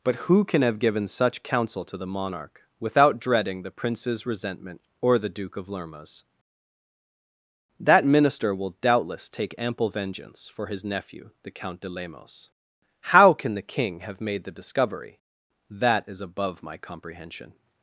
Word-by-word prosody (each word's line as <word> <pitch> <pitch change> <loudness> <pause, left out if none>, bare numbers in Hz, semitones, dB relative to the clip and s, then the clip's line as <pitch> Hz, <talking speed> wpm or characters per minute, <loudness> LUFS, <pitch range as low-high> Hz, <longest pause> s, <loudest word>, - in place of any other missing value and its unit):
But 125 - +1
who 180 +10 +4
can 165 -6 +1
have 120 -4 +1
given 110 -3 0
such 125 +4 -1
counsel 115 -3 -2
to 95 - -11
the 95 0 -9
monarch, 95 -2 -8 0.2
without 140 +4 +5
dreading 115 -6 0
the 95 +1 -11
prince's 115 -1 -5
resentment 95 -6 -8 0.2
or 125 -1 +4
the 105 - -5
Duke 100 -3 -10
of 100 -2 -9
Lerma's? 80 -6 -12 1.6
That - - +7
minister 140 -8 +3
will 95 -1 -7
doubtless 120 -1 +1
take - - -7
ample 120 -1 -2
vengeance 100 -2 -9
for - - -8
his 100 -1 -8
nephew 100 -3 -8
the - - -13
Count 90 -1 -11
de 95 - -9
Lemos. 90 -2 -13 0.5
How - - +10
can 110 - -5
the 100 - -5
king 85 -2 -4
have 100 +1 -12
made 100 -4 -4
the - - -11
discovery? - - -4 0.5
That 115 +4 +1
is 100 -1 -13
above 95 -1 -6
my - - -12
comprehension. - - -15
100 Hz, 160 wpm, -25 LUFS, 95-120 Hz, 1.6 s, How